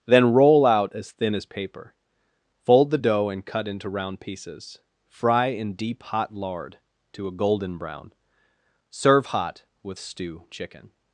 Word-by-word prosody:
Then 125 -2 +6
roll 140 +2 +7
out 105 -4 +2
as - - -11
thin 110 -2 -3
as 100 - -6
paper; 100 -2 -12 0.7
fold 130 +4 +6
the 155 - +2
dough 105 -7 0
and 95 0 -10
cut 110 -1 -6
into 100 0 -8
round 95 -1 -7
pieces; 100 -1 -14 0.3
fry 120 +1 +1
in 110 -5 -6
deep 110 +5 -8
hot 110 0 -5
lard 95 -4 -10 0.4
to 100 -2 -9
a - - -9
golden 100 -2 -3
brown. - - -13 0.8
Serve 140 -1 +3
hot - - -6 0.2
with 95 -2 -13
stew 85 -3 -12
chicken. - - -14
105 Hz, 155 wpm, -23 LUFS, 95-120 Hz, 0.8 s, roll